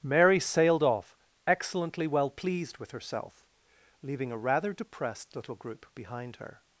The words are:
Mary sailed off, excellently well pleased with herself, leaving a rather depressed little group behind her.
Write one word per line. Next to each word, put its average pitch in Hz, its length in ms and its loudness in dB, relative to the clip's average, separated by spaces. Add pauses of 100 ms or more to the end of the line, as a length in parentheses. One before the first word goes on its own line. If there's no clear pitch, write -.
Mary 170 360 6
sailed 165 420 4
off, 117 380 0 (260)
excellently 170 600 -2
well 143 240 2
pleased 180 480 -6
with 117 100 -14
herself, - 580 -10 (540)
leaving 135 300 -6
a 117 60 -6
rather 143 360 0
depressed - 600 -8
little 123 200 -10
group 117 380 -12
behind 120 440 -12
her. - 240 -16 (180)